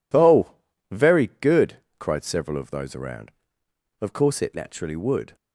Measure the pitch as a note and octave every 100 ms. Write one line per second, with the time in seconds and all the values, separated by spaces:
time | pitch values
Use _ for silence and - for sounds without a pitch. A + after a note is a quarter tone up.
0 | _ C3+ E3 D3 - _ _ _ _ F#2+
1 | D3 F3 G#2+ _ C#3 E3 A2 - _ _
2 | - D2+ - F2 D2+ D2 C2 C#2+ C2+ C2
3 | C2 A1+ G#1+ _ _ _ _ _ _ _
4 | G#2 - C#3+ C#3 - E2 - - E2 D#2
5 | A2 A#2+ - _ _